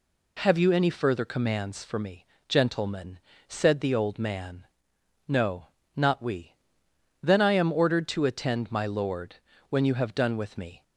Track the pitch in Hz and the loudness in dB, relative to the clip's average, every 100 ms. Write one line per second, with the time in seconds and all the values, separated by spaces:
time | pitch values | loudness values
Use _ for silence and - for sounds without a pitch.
0 | _ _ _ - 202 170 180 180 180 - | _ _ _ 0 2 4 4 4 2 2
1 | 139 127 120 127 120 107 98 95 - 110 | 0 0 -2 -2 0 -2 -4 -10 -8 -6
2 | 101 90 _ _ _ 147 123 - 101 95 | -6 -12 _ _ _ 2 2 0 -4 -6
3 | 90 92 _ - _ - 165 147 139 120 | -12 -16 _ -20 _ 2 2 4 0 0
4 | 104 104 110 98 92 90 - _ _ _ | 0 -2 -4 -4 -8 -14 -20 _ _ _
5 | _ _ - 135 107 90 - _ _ - | _ _ -2 0 0 -2 -14 _ _ -2
6 | 143 135 120 92 85 _ _ _ _ _ | 0 0 -4 -6 -10 _ _ _ _ _
7 | _ _ 143 196 202 196 165 151 170 170 | _ _ 2 4 4 2 2 2 2 2
8 | 160 - 143 - 135 120 113 113 107 104 | -2 -2 -2 -2 -2 -2 -2 -4 -2 -2
9 | 101 87 87 - _ _ _ 139 135 127 | -2 -4 -10 -18 _ _ _ 0 2 0
10 | 117 - 120 113 104 - 87 85 _ | -2 0 0 0 -6 -8 -10 -14 _